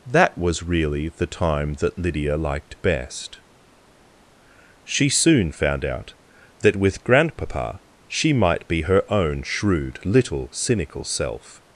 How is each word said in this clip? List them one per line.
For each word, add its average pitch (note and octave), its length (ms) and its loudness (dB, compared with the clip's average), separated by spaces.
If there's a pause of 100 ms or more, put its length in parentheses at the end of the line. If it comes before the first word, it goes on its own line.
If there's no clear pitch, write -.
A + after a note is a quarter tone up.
That C#3+ 320 2
was E2+ 260 0
really D#2 460 0
the E2+ 180 -4
time D2+ 480 -2
that - 220 -2
Lydia D2+ 400 -2
liked D2 440 -6
best. - 580 -4 (1400)
She - 260 0
soon B2+ 420 4
found C#2+ 340 -2
out C2 300 -8 (460)
that G#2+ 140 4
with G2 280 0
Grandpapa A#2+ 760 0 (260)
she - 260 0
might F#2+ 340 2
be E2 140 0
her F#2+ 300 2
own D#2 320 0
shrewd, D2+ 640 -2
little F2+ 460 2
cynical E2 520 -4
self. - 600 -8 (120)